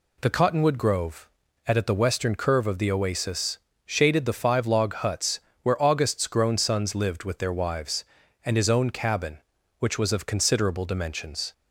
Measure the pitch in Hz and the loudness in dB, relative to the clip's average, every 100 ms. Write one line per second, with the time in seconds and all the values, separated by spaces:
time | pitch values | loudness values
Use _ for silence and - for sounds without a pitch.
0 | _ _ 123 - 180 160 156 131 110 95 | _ _ -2 2 2 4 2 2 0 2
1 | 82 - - _ _ _ - 113 110 98 | -2 -8 -20 _ _ _ 0 0 2 2
2 | 123 - 123 104 - 135 107 92 104 98 | 2 2 -2 0 2 2 2 -2 0 0
3 | 95 90 - 87 - - _ _ - - | -2 -2 -4 -4 -6 -8 _ _ -8 2
4 | 151 156 123 - 123 127 113 113 110 - | 4 4 0 0 0 0 2 2 2 -2
5 | 110 87 - - _ _ 123 123 147 147 | -4 -2 -6 -6 _ _ -2 2 2 2
6 | 135 - - 117 113 113 - 107 104 101 | 0 -2 -2 0 2 2 0 0 -2 -2
7 | 101 85 95 - 92 90 87 82 78 - | -2 -2 -8 -4 -4 -2 -2 -4 -6 -8
8 | - _ _ _ - 113 104 120 127 - | -8 _ _ _ -2 0 2 2 0 -2
9 | 113 104 82 78 _ _ _ _ 117 - | -2 -2 -4 -10 _ _ _ _ -2 0
10 | 104 104 - 104 - 120 104 87 90 92 | 0 0 -2 0 2 2 2 -2 -4 -4
11 | 82 - 80 73 - _ _ | -4 -8 -10 -10 -10 _ _